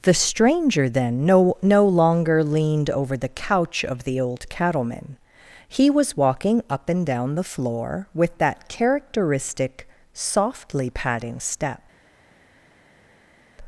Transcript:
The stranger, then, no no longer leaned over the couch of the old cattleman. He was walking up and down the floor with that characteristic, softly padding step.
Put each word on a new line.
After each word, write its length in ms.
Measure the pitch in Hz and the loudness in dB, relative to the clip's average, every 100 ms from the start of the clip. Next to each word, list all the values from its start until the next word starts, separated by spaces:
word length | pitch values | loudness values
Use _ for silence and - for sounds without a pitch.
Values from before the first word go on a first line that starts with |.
The 120 | 185 | 4
stranger, 720 | 175 - - 233 339 311 156 131 | 2 0 2 2 4 2 2 0
then, 380 | 123 120 123 156 | 0 0 0 4
no 300 | 190 180 - | 6 4 2
no 240 | 190 202 | 4 4
longer 580 | 202 175 165 170 165 160 | 4 4 4 2 2 2
leaned 460 | 151 156 156 151 143 | 2 0 0 0 0
over 260 | 135 135 | -2 -4
the 120 | 135 131 | -4 -6
couch 580 | - - 196 170 - | -8 -2 0 0 -4
of 180 | - 127 | -6 -6
the 160 | 127 131 | -4 -4
old 300 | 127 123 - | -4 -6 -12
cattleman. 680 | - 175 160 117 - - 135 _ _ - - _ | -4 -2 0 -4 -8 -14 -20 _ _ -20 -20 _
He 220 | - 277 | 2 4
was 260 | 285 285 - | 4 0 2
walking 460 | 135 131 196 233 - | 2 2 0 0 -2
up 180 | 135 - | -6 -2
and 160 | 175 | -2
down 300 | 160 123 127 | 0 -2 -2
the 80 | 156 | -4
floor 640 | 185 - 123 117 120 165 196 | -6 -4 -4 -4 -6 -8 -8
with 240 | 160 170 - | -2 -2 0
that 280 | 151 - - | -2 -2 -16
characteristic, 1200 | - 233 285 - 226 175 139 - - 131 - - _ _ | -2 0 0 -2 -2 0 -2 -4 -6 -6 -6 -20 _ _
softly 800 | - - 208 208 - - 143 127 | -10 -2 0 0 -4 -8 -4 -4
padding 500 | - 131 117 117 120 | -4 -4 -4 -6 -10
step. 440 | - - 147 113 _ _ _ _ _ _ _ _ _ _ _ _ _ _ _ _ _ - | -10 -6 -6 -8 _ _ _ _ _ _ _ _ _ _ _ _ _ _ _ _ _ -20